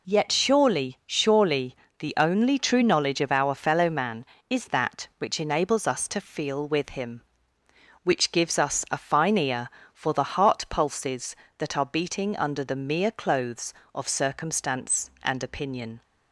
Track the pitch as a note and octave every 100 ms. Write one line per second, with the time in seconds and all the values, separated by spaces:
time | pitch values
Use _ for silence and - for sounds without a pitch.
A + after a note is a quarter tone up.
0 | F#3 G#3 - - - C#4 C#4 D#3+ C3 -
1 | - - A3 G#3+ G3 C#3 B2+ _ _ _
2 | D3+ - D#3 F#3+ A#3+ C#4 - B3 A#3+ D#3
3 | C#3+ C#3 C#3+ C3+ C#3 C3+ D#3 D#3+ F3 D3+
4 | B2 A2+ B2+ - _ B3+ - C3+ A#2+ -
5 | - _ - - D3+ D3 F#3 A3+ C#3+ B2+
6 | - G3+ - - C#3+ C#3 D3 D3 C#3+ -
7 | A#2+ A#2+ _ _ _ _ _ _ _ _
8 | F3+ - - E3+ E3 - C#3+ - - C3
9 | - D3+ F3 G#3+ C#3 A#2+ A#2+ - - _
10 | D#3 D3 C#3 - G3+ - - - D3 -
11 | C#3 B2+ - - - _ D3+ D3 C#3 D#3+
12 | F3 - G3 G3+ D3 C#3+ C3 C3+ C3+ D#3+
13 | G#3 - F#3+ C#3 B2 A#2 - - _ C3+
14 | - - C#3 - D#3+ - C#3+ C3 - -
15 | - _ - C3 B2+ - C#3 B2+ A#2 A#2
16 | _ _ _